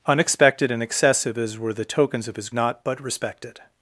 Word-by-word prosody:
Unexpected 140 -3 +4
and 115 -1 -3
excessive 120 0 +2
as 110 -1 -5
were 110 -1 -4
the 110 0 -6
tokens 130 -5 -1
of 115 - -10
his 110 -1 -9
not 120 0 -2
but 130 +1 -4
respect 125 -3 -6
it. - - -16
120 Hz, 205 wpm, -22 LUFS, 115-135 Hz, -, Unexpected